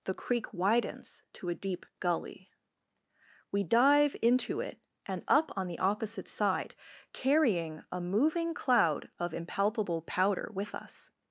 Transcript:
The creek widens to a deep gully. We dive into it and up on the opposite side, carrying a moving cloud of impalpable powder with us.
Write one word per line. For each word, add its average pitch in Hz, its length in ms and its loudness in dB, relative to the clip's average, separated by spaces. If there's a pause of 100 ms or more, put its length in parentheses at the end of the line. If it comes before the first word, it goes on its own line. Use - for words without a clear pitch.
The 196 80 -2
creek - 400 -2
widens 196 680 -2 (100)
to - 160 -4
a 175 60 -2
deep 190 300 -4 (140)
gully. - 500 -2 (1000)
We 202 120 2
dive 285 580 4
into 240 380 2
it - 200 -6 (260)
and 185 220 -4
up 214 280 2
on 185 120 -2
the 175 120 -6
opposite 202 480 -2
side, 185 480 -2 (380)
carrying 202 800 0
a 180 100 -4
moving 311 520 2
cloud 202 560 0 (100)
of 175 140 -4
impalpable 190 680 -2
powder 190 520 -2
with 196 200 -6
us. - 380 -8 (200)